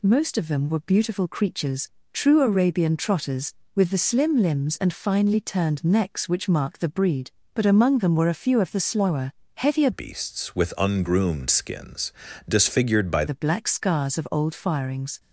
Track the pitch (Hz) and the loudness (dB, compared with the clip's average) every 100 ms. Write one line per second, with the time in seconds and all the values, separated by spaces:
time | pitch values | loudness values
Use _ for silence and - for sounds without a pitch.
0 | 196 254 311 - 156 143 147 160 - 190 | 4 2 2 -4 -2 -2 0 -4 2 0
1 | 220 208 180 - 202 - 143 135 - - | 2 -2 -4 -2 -4 -2 -4 -4 -8 -14
2 | _ - 277 302 254 190 180 175 165 160 | _ -2 4 4 4 2 2 2 0 0
3 | - 185 - 131 139 - - - 180 185 | 0 -2 -2 -6 -6 -12 -6 0 2 2
4 | - 240 311 285 180 143 143 - 185 - | 0 0 2 2 2 0 -2 0 -2 0
5 | 208 196 208 214 - 190 160 151 160 214 | 0 2 2 0 -2 -2 0 0 2 2
6 | 190 - - 180 - 165 135 - 147 - | 0 -6 -4 -2 2 0 0 -4 -4 0
7 | 190 135 127 _ _ - 202 202 247 277 | 0 0 -6 _ _ -2 4 4 4 2
8 | 190 160 165 165 - 247 185 202 - 214 | 2 2 2 0 0 0 0 -2 -2 0
9 | 196 147 131 - - - 277 302 285 180 | 0 0 -4 -8 -20 -2 0 2 0 0
10 | 57 - - - - - 85 - 98 101 | -12 -10 -10 -10 -8 -2 -2 0 0 0
11 | 87 92 92 76 64 - - 50 - 85 | 2 2 2 -2 -2 -2 -2 -12 -12 -10
12 | - - - - - 107 - - 123 110 | -12 -12 -20 -18 -2 0 2 0 2 0
13 | 92 76 78 - 151 196 - - 196 156 | 0 -2 -2 -2 -2 -2 -4 -4 -2 0
14 | 139 151 151 156 156 - 185 151 131 131 | -2 -4 -4 -2 -4 -4 -4 -2 -4 -6
15 | 135 - _ | -8 -12 _